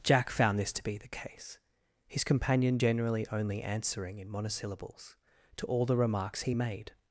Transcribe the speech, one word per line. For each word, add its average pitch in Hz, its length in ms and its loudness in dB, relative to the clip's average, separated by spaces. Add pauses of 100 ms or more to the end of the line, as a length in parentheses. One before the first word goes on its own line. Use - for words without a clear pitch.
Jack 131 280 4
found 104 260 4
this 101 160 0
to - 100 -8
be 104 140 -4
the - 100 -14
case, - 520 -14 (480)
his - 160 -4
companion 127 560 4
generally 117 560 2
only 104 300 -2
answering 101 560 -4
in 95 100 -12
monosyllables 104 880 -6 (400)
to - 100 -6
all 123 200 2
the 127 100 4
remarks 107 460 0
he 123 120 -2
made. 117 380 -4 (200)